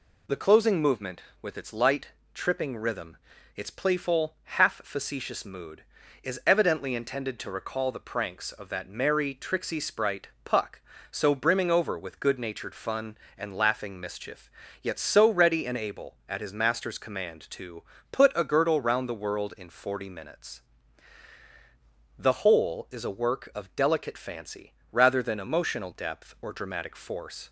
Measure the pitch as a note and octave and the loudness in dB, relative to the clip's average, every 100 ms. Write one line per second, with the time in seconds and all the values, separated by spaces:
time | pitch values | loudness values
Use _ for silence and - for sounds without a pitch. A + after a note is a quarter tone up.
0 | _ _ - C3+ - G#3+ A3 F3+ D3+ A#2+ | _ _ -6 -2 8 8 8 4 4 2
1 | G2 F2 - _ G#2 G2+ - A2 B2+ C#3 | -4 -10 -18 _ -10 -8 -10 2 4 4
2 | - _ _ - - F3+ D3 A#2 A2+ F#2 | -4 _ _ -2 0 0 -2 -2 -2 -4
3 | E2 - _ - - - - - F#3+ F3+ | -10 -16 _ -20 -16 -10 -10 -2 0 0
4 | - E3 D#3 _ - - F#3+ - - C#3+ | 0 0 0 _ -8 4 4 2 -8 -6
5 | - C#3 - A2+ G2+ F#2 E2 D#2+ - - | -6 -8 -8 -10 -10 -10 -10 -14 -20 -20
6 | - - C3 C3 - G3 F3+ D#3 C#3 A#2+ | -20 -12 -10 -2 4 6 4 2 -2 -4
7 | A#2 C#3 C3 A#2+ A2 F#2+ - C3 C3 A2 | -4 -4 -4 -6 -6 -6 -6 -2 -2 -4
8 | - B2 G2+ F2+ - - G2 F#2+ - G#2+ | -6 -4 -4 -6 -14 -12 -8 -8 -8 -2
9 | C#3 D3+ C#3+ C3+ - F#3 - D#3+ - - | 0 2 -2 -6 -4 -4 -4 -6 -6 -2
10 | G#2 G2 - _ - G#3 - - _ - | -2 -4 -12 _ 2 2 2 -16 _ -20
11 | - - D3 C#3 D3 F#3+ F3+ E3+ C3+ F2 | -14 0 2 4 2 2 4 2 2 -4
12 | F#2 - C#3 B2+ A#2 G#2+ G2+ - - A2 | -6 0 0 0 -4 -6 -12 -8 -4 -4
13 | A2 A2 - - G#2 G2 G#2+ G#2+ G2+ F#2+ | -6 -14 -20 -12 -8 2 2 2 -6 -8
14 | F2+ - - - - - - - A#2 - | -10 -10 -14 -14 -18 -20 -20 -6 -6 -4
15 | - G#3 A3 F3+ E3+ E3 B2 B2 A2 F#2 | 4 6 6 6 4 4 -2 -4 -4 -8
16 | D2+ _ - F#2+ G2+ G#2 A2+ A#2+ - - | -12 _ -8 -8 -6 0 0 2 -6 -8
17 | - G2+ F2+ E2 - - F2+ E2+ _ - | -8 -8 -8 -10 -16 -14 -12 -14 _ -20
18 | _ - C4+ - C#3 D3+ E3 D#3 A#2 B2 | _ 4 4 4 2 2 4 2 2 0
19 | B2 A2 G#2 G#2 G#2 - F2+ - G2+ G2+ | -2 -4 -2 -2 -4 -8 -16 -10 -6 -6
20 | G2 F2 D2+ - - - _ _ _ _ | -6 -12 -14 -16 -18 -18 _ _ _ _
21 | - - - - - - - _ _ _ | -20 -20 -20 -20 -20 -20 -20 _ _ _
22 | _ - B2+ B2+ G#3 G3 F#2 E2+ - B2 | _ 0 0 4 6 6 4 -4 -8 -6
23 | A2+ G2+ A#2+ B2+ - G#2 G2 - C#3 D#3+ | -6 -2 0 0 -6 -10 -8 0 2 2
24 | - - - E2+ D#2+ - - _ _ A2+ | -2 -10 -10 -10 -12 -16 -18 _ _ 6
25 | B2+ B2+ A#2 G#2+ G2 D#3+ E3+ A#2 F#2 F2+ | 6 6 0 -4 0 -2 0 -4 -8 -6
26 | E2+ D#2+ - - A2+ - G2 F2+ D#2+ - | -6 -6 -12 -12 -12 -8 -6 -6 -8 -12
27 | - F2+ D#2+ - - | -10 -8 -8 -14 -14